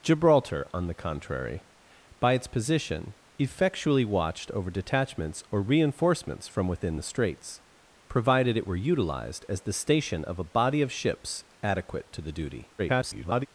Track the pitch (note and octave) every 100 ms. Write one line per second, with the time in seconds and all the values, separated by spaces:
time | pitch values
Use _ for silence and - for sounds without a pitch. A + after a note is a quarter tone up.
0 | - D#3+ E3 D3 - D2 C#2 F2+ F2 E2
1 | E2+ D2 - C2 B1 D2+ - _ - -
2 | - - B2 B2+ - B2+ A2+ D#3+ - D#2+
3 | D#2+ - - - C#3 - F#3 - D#3 C#3
4 | A2+ G2 E2 - - G#2 F#2 F#2 - C3+
5 | C3 - D#2 D#2 - G#2 G2+ D3+ D3+ -
6 | F3 E3+ - F#2+ - - F#2 E2+ F2+ D#2
7 | - - G#2+ C#2 - - - _ _ _
8 | _ B2+ A#2 C3 B2 A2 G2 F2+ B2 E3
9 | F2 C2+ A1+ - - G2 - - - D#3
10 | - E2 D2 F2+ E2 A#2 B2+ D3 C3+ -
11 | A#2 - - - - - G#2 F#2 - -
12 | - - D#2 D#2 D2 C2 - - F2 B2+
13 | - G2+ F2 A#2+ C#3